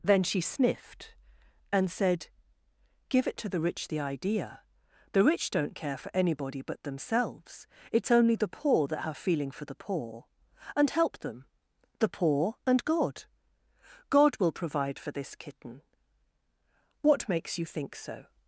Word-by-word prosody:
Then 200 -2 +6
she 185 +1 +1
sniffed 245 - -1 0.6
and 190 -2 +2
said: 180 -3 0 0.8
"Give 255 -2 +3
it - - -3
to 210 - -5
the 180 - -1
rich 170 +2 -2
the 155 - -3
idea! 150 +10 -3 0.5
The 195 - +6
rich 320 +9 +3
don't 145 - -1
care 140 -3 -5
for - - -11
anybody 145 -7 0
but - - -9
themselves; 150 - -3 0.2
it's 230 +1 +2
only 230 -1 +7
the 215 -2 0
poor 265 - +2
that 155 - -4
have 155 -1 -4
feeling 150 -6 -1
for 150 - -10
the 135 - -11
poor, 120 - -6 0.5
and 290 -1 +5
help 330 0 +1
them. - - -9 0.5
The 220 - +3
poor 165 - +1
and 255 -1 +3
God. 320 +2 0 0.8
God 290 +1 +6
will 170 -5 +3
provide 140 -5 -3
for 145 - -6
this 140 -1 -8
kitten." 140 -2 -15 1.2
"What 295 -6 +4
makes 170 0 -2
you 170 - -1
think 150 -3 -7
so?" - - -11
175 Hz, 155 wpm, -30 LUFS, 145-225 Hz, 1.2 s, only